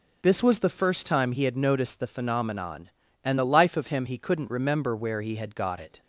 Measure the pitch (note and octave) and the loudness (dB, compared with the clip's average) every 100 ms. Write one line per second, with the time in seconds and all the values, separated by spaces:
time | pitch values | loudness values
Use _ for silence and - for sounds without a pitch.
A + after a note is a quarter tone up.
0 | _ _ F3+ G3 A#3+ G#3+ F#3 - F#3 F3+ | _ _ 2 4 4 4 0 2 0 0
1 | - D3 B2 B2+ C3 B2 C#3 C3+ B2 - | 0 2 2 0 0 2 2 2 0 -4
2 | B2+ - B2 A#2 A2+ G2+ F2+ D2+ F2 _ | -8 -4 -2 -2 -2 -4 -6 -10 -16 _
3 | _ _ C3 C3+ C3 D3 F3 E3 C3+ C#3 | _ _ -2 0 4 4 4 0 -4 -6
4 | B2+ B2+ - E3+ B2 B2 C3+ D3+ C3+ A2 | -4 -8 -4 -2 -2 -4 -2 -2 -2 -4
5 | A2+ G#2+ A2 A2 G#2+ G2+ F#2+ F2+ D#2+ - | -4 -4 -4 -6 -8 -6 -6 -6 -12 -20